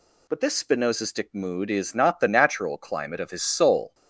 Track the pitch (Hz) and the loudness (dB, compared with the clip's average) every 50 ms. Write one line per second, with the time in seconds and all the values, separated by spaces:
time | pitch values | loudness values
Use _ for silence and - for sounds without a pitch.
0 | _ _ _ _ _ _ 156 151 - 294 - - - _ 143 120 123 120 113 - | _ _ _ _ _ _ -4 -2 -2 -2 -2 -4 0 _ 0 2 2 0 0 -2
1 | 113 - - - 101 _ - 101 95 90 90 90 101 101 104 98 95 - - 117 | -4 -6 -6 -6 -8 _ -6 -6 -6 -4 -4 -4 -2 -2 -2 -2 -2 -2 0 2
2 | 131 170 - - 120 107 104 120 143 147 - - 101 80 71 - - - - 78 | 2 2 2 2 0 2 6 6 4 4 2 -2 -4 -6 -6 -8 -8 -8 -6 -6
3 | 73 73 82 90 87 - 92 85 - - - - 170 139 98 71 53 - _ _ | -6 -8 -8 -8 -8 -10 -8 -6 -6 -6 0 2 4 4 4 2 -2 -8 _ _
4 | _ | _